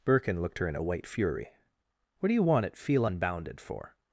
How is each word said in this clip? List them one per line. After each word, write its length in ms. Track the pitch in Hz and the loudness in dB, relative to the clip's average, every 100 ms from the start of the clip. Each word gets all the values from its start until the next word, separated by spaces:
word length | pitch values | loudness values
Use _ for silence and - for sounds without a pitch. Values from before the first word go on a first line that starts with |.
Birkin 380 | - 131 - 90 | 4 2 2 -2
looked 180 | 85 - | -4 -2
her 80 | 87 | -2
in 80 | |
a 80 | 73 | -2
white 220 | 85 87 | -2 -2
fury. 460 | - - 92 57 - _ _ _ _ _ _ _ | -4 -2 0 -2 -8 _ _ _ _ _ _ _
"What 80 | 190 | 0
do 60 | |
you 100 | 233 | 2
want 220 | 170 143 | 4 4
at 120 | 98 - | 2 -4
feel 280 | - 139 | 0 2
unbounded 560 | 117 90 87 87 80 - | 2 0 -2 -4 -8 -12
for?" 360 | - - - _ _ | -10 -10 -10 _ _